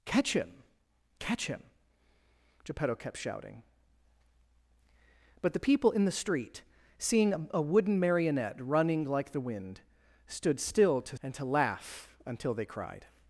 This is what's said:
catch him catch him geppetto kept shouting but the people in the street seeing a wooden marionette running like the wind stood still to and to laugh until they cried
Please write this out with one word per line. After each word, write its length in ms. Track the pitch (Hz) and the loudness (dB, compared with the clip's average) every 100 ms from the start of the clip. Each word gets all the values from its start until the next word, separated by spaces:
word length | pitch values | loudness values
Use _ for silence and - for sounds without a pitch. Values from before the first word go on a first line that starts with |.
catch 280 | - 240 269 | 2 0 2
him 300 | 196 87 - - _ _ _ _ _ | -2 -4 -12 -20 _ _ _ _ _
catch 280 | - 233 - | -6 -4 -4
him 160 | 95 - _ _ _ _ _ _ _ _ _ | -8 -12 _ _ _ _ _ _ _ _ _
geppetto 320 | - 147 143 | -12 -4 -2
kept 220 | 113 123 - | -2 -6 -8
shouting 460 | 123 104 104 113 - _ _ _ _ _ _ _ _ _ _ _ _ _ _ - _ - | -8 -8 -12 -18 -20 _ _ _ _ _ _ _ _ _ _ _ _ _ _ -20 _ -4
but 120 | 175 | -2
the 60 | - | 0
people 320 | - 277 233 | 2 4 4
in 140 | 214 | 4
the 60 | 196 | 2
street 520 | - - 156 110 - - _ _ - | 2 0 -2 -2 -14 -20 _ _ -8
seeing 500 | - 226 214 170 160 | 0 4 4 2 -2
a 100 | 175 | -2
wooden 380 | 151 196 196 196 | 4 2 4 2
marionette 600 | 175 175 165 139 107 - | 4 4 2 0 -2 -6
running 440 | 127 151 165 160 | 0 2 4 0
like 260 | 143 139 139 | 0 -2 -2
the 100 | 147 | -6
wind 400 | 123 104 95 95 _ _ _ _ - | -4 -6 -8 -14 _ _ _ _ -16
stood 320 | - 170 143 | -2 0 0
still 420 | - - 196 131 | 0 4 6 4
to 160 | - 123 | -2 -10
and 120 | 135 | -10
to 100 | 127 | -8
laugh 720 | 131 147 127 95 - - - - | -2 2 2 0 -10 -16 -18 -16
until 300 | - 120 135 | -12 -6 -4
they 100 | 113 | -4
cried 420 | 104 - 92 95 - _ | -6 -8 -10 -12 -20 _